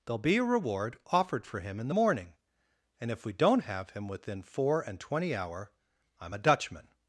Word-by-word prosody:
There'll 115 - -3
be 160 - +4
a 250 - +4
reward 120 - 0
offered 175 - +2
for - - -7
him 100 +1 -8
in 115 - -5
the 145 - -1
morning, 185 - +2 0.6
and 120 - -5
if 115 - -6
we 110 - -5
don't 255 -2 +5
have 95 +1 -7
him 100 0 -8
within 100 0 -8
four 145 - +1
and 95 - -10
twenty 155 0 -2
hour, 90 +1 -7 0.5
I'm - - -10
a - - -6
Dutchman." - - +3
115 Hz, 205 wpm, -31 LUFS, 100-165 Hz, 0.6 s, don't